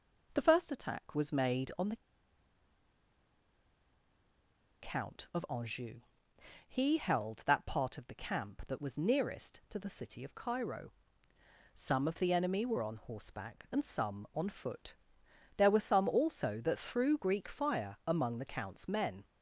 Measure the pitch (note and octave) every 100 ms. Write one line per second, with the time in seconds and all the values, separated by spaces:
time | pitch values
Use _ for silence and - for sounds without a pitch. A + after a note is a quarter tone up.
0 | _ _ _ - - E4 - C#4+ - -
1 | - D3 D3+ C#3+ B2+ B2+ C3+ - G3+ A3+
2 | _ _ _ _ _ _ _ _ _ _
3 | _ _ _ _ _ _ _ _ _ _
4 | _ _ _ _ _ _ _ _ - C#3
5 | G2+ - - F3 - B2 A#2 - A#2+ A#2
6 | - _ _ _ - - _ - C4+ D#4
7 | - C3 A2 A2+ - C#3+ - D#3 B2+ -
8 | - - - F3+ G#2 F#2+ - C3 C#3+ D3
9 | F3 C#4 D#3 - - - _ G3+ G3 -
10 | A2 - C3 - - B3 G#3 G#2 F#2+ _
11 | _ _ _ _ - - - - - C3+
12 | D3 - F3+ F3 F3+ F#3+ B3 G#3+ G#2+ A2
13 | - G#2+ - - G#2 - - C#4+ - -
14 | G#2+ G2+ G#2 D3+ G3 - B2 - - -
15 | _ _ _ - - - G3+ G#3+ - G3
16 | F#3+ F#3+ D#4+ - A#2+ G#2+ C#3 - - A#3+
17 | C4 D4+ A#3 G3 - - D4 F#3+ G2+ G2
18 | - E3 A#2+ A#2 C3 - G2 - - G#3
19 | E3 F#2 - _